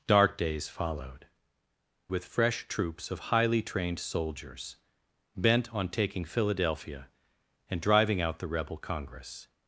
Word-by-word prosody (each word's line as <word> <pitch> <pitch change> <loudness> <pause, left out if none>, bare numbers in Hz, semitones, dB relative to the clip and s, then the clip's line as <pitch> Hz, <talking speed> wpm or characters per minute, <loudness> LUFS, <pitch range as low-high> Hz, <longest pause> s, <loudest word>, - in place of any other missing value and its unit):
Dark 100 -2 +7
days 80 -5 -2
followed. 75 -6 -6 0.9
With 90 -1 -2
fresh 120 0 +1
troops 85 -6 -3
of - - -4
highly 115 0 +3
trained 90 -4 -3
soldiers, 80 -3 -5 0.6
bent 115 +4 +4
on 95 -3 -1
taking 95 -2 -1
Philadelphia 85 - -1 0.6
and 90 - -2
driving 105 +1 +5
out 80 -1 -1
the 90 - -5
Rebel 80 -2 -4
Congress. 70 -4 -8
90 Hz, 125 wpm, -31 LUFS, 80-105 Hz, 0.9 s, Dark